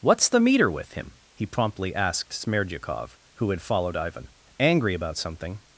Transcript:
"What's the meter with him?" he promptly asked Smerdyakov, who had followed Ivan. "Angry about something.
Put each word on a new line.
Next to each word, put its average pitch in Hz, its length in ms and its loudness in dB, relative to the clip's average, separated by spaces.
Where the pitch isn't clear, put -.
"What's - 280 4
the 247 100 4
meter 240 300 6
with 73 240 -6
him?" - 200 -10
he 110 100 -2
promptly 101 480 -2
asked 95 400 -2
Smerdyakov, 85 840 -4
who 104 160 0
had 90 100 -2
followed 90 360 -2
Ivan. 82 320 -6
"Angry 135 380 2
about 80 220 -4
something. 85 420 -8